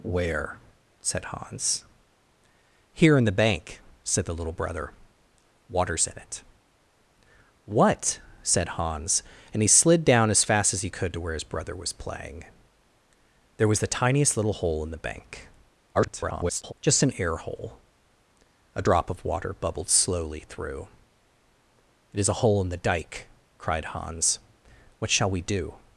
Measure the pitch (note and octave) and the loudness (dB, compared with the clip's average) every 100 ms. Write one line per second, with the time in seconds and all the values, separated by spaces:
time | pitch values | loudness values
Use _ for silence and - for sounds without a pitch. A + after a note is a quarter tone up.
0 | - F2 F2 D#2 - - - _ _ _ | -2 0 0 -2 -4 -12 -20 _ _ _
1 | - - - - - A2 - - - _ | -6 -4 -8 -12 -12 -6 -4 -4 -8 _
2 | _ _ _ _ _ _ _ _ _ - | _ _ _ _ _ _ _ _ _ 4
3 | D#3+ C#3+ A2 F#2+ A2 F#2 - - - - | 6 8 4 4 2 2 -6 -20 -20 -14
4 | - - F2+ E2 E2 E2 E2+ E2+ - - | -4 -2 -2 -6 -6 -4 -6 -6 -8 -12
5 | - _ _ _ _ _ _ F2+ F2+ E2 | -20 _ _ _ _ _ _ -2 0 0
6 | - - - - - _ _ _ _ _ | -2 -4 -16 -16 -16 _ _ _ _ _
7 | _ _ _ _ _ _ - G#2+ G3 - | _ _ _ _ _ _ -2 4 4 4
8 | - - - - - - D#2+ - E2 D#2 | -4 -6 -14 -10 -2 0 0 -4 -4 -4
9 | D#2+ - - - - G#2+ G#2+ - E3 E3+ | -2 -2 -4 -20 -8 0 6 6 8 6
10 | D3 A#2+ A2 G2 - G#2 G2+ G2 F#2 - | 6 6 6 4 4 2 2 -2 -6 -4
11 | F2+ E2+ E2+ D#2 - - E2 E2+ E2 - | -4 -4 -6 -6 -6 -8 -8 -8 -10 -10
12 | - E2 - E2 - - _ _ _ _ | -12 -10 -12 -14 -18 -20 _ _ _ _
13 | _ _ _ _ _ - G#2+ G#2+ G2+ - | _ _ _ _ _ 0 2 2 -2 0
14 | B2+ C#3 C#3+ - G#2+ G2 F2 D#2 D#2 D#2 | 2 4 2 2 0 0 -2 -2 -4 -8
15 | B1 G1+ - - - - _ _ _ - | -8 -10 -16 -20 -20 -20 _ _ _ 0
16 | - - E2+ E2 F2 - - - - - | 0 -2 -6 -2 -2 -4 -10 -2 2 4
17 | C#3+ - F2 D#2+ - - - - _ _ | 2 2 -4 -2 -8 -10 -12 -14 _ _
18 | _ _ _ _ _ _ _ - G#2 E2+ | _ _ _ _ _ _ _ -2 2 2
19 | - F#2 F2+ E2 - - E2+ E2 - - | 2 -6 -4 -4 -6 -4 -6 -6 0 2
20 | - F2 D#2+ D#2 - - D#2 C#2 - - | 2 -2 -4 -10 -14 -10 -10 -10 -14 -20
21 | _ _ _ _ _ _ _ _ _ _ | _ _ _ _ _ _ _ _ _ _
22 | _ G#2 G2+ F#2+ A2+ G#2 F#2 F2 A2 F2 | _ 0 0 4 4 4 0 -2 -2 -2
23 | - - - - _ _ - D#2+ D#2 - | -4 -16 -18 -20 _ _ -2 -2 -4 -10
24 | E2 D#2+ - - _ _ - - - _ | -10 -2 -2 -2 _ _ -20 -20 -20 _
25 | A2 - G2+ F#2 - G2 D#2 - _ | -2 0 2 0 -2 -4 -4 -12 _